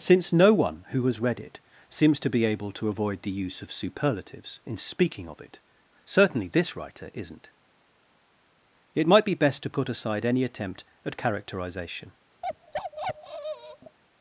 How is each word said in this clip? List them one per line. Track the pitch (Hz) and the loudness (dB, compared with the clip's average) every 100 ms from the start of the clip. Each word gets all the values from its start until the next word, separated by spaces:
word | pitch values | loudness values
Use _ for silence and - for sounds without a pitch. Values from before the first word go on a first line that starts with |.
Since | - 185 170 | 6 6 6
no | 170 196 | 8 8
one | 208 95 80 - | 8 2 -2 -6
who | 131 127 | 0 0
has | 107 | 0
read | 120 113 | -2 -2
it | - - _ - _ | -8 -16 _ -20 _
seems | - 156 147 | 4 4 4
to | 131 | 0
be | 117 110 | 2 2
able | 104 101 | 0 -6
to | - 110 | -4 -4
avoid | 104 104 98 | -2 -2 -2
the | 104 | -6
use | 98 92 - | -4 -4 -6
of | - | -12
superlatives | - 110 - 147 101 - 98 - - - | -8 -8 -2 -2 -2 -8 -18 -16 -16 -12
in | 113 | -8
speaking | - - 175 - 85 | -8 0 0 0 -14
of | 76 | -14
it | - - _ _ _ _ - | -18 -20 _ _ _ _ 0
certainly | - 196 117 90 | 4 4 2 0
this | 160 170 | 0 0
writer | - 73 - - | -6 -12 -14 -14
isn't | - 85 78 - _ _ _ _ _ _ _ _ _ _ _ _ _ _ 156 | -12 -12 -14 -20 _ _ _ _ _ _ _ _ _ _ _ _ _ _ 0
it | 160 | 6
might | 208 208 | 6 6
be | |
best | 175 143 - | 2 2 2
to | - | -4
put | - 135 | -4 -4
aside | 117 113 104 | -4 -2 -2
any | 120 127 127 | 0 0 0
attempt | - 98 92 - _ | -4 -8 -8 -18 _
at | - - | -10 -4
characterization. | 123 101 - 95 90 90 87 - - _ _ _ 740 - _ - 762 - 762 605 587 605 587 508 480 494 640 _ _ _ | -4 -4 -6 -8 -6 -8 -10 -12 -16 _ _ _ -12 -12 _ -10 -10 -8 -8 -10 -14 -12 -10 -12 -14 -20 -20 _ _ _